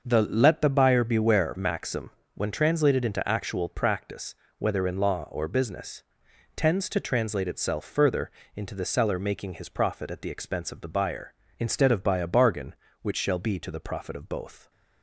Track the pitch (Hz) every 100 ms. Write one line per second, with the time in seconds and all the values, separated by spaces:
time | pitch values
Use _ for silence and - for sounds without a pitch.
0 | - 117 104 110 139 160 147 135 131 127
1 | 117 113 110 107 80 85 95 82 - 78
2 | 65 _ _ - 104 - 156 165 151 131
3 | 120 - - 110 - 101 87 - 117 101
4 | - - - - _ _ 110 98 92 92
5 | 101 90 - 73 80 120 120 76 - -
6 | _ _ _ _ _ - 156 185 - -
7 | - 123 110 104 90 - - 78 - -
8 | 147 78 76 - - - 101 98 90 -
9 | 110 92 101 101 95 87 87 - 104 -
10 | - 85 90 76 - 87 80 78 82 98
11 | 95 69 - _ _ _ 117 - 135 107
12 | 101 92 87 117 127 76 67 - _ _
13 | 107 - - 90 110 95 - 80 - 78
14 | - 71 - 73 - - _ _ _ _